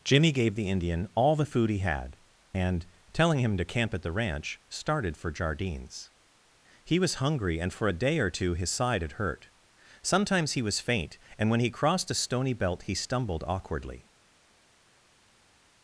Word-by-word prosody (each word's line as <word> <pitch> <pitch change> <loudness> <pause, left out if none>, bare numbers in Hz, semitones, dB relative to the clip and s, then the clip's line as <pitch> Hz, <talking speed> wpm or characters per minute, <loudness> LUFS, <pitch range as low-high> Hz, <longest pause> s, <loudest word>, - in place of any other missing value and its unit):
Jimmy 150 +5 +7
gave 115 -7 +2
the 105 -4 -2
Indian 85 0 -1
all 150 +2 +5
the 155 -1 +2
food 120 -4 +2
he 105 - +1
had, 70 -9 -3 0.4
and 90 -2 -1 0.3
telling 160 -3 +4
him 115 -5 +2
to 90 - -1
camp 110 +5 -1
at 95 - -3
the 85 - -5
ranch, 90 -8 -3
started 125 - -2
for 80 +2 -6
Jardine's. 80 -2 -5 0.7
He 160 - +2
was 180 -3 +3
hungry 130 - 0
and 90 +2 -2
for 110 - -1
a 100 - +3
day 135 - +1
or - - +2
two 90 -3 -1
his 85 -1 -1
side 125 +2 +1
had 80 -3 -6
hurt. - - -5 0.5
Sometimes 185 -4 +3
he 135 - 0
was 100 -4 +1
faint, 115 -12 -1 0.2
and 105 +1 +2
when 115 - +4
he 120 0 +3
crossed 170 - +1
a - - -1
stony 130 +1 +1
belt 95 -6 -2
he 100 - -4
stumbled 105 -5 -2
awkwardly. 65 -9 -6
105 Hz, 180 wpm, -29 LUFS, 85-130 Hz, 0.7 s, Jimmy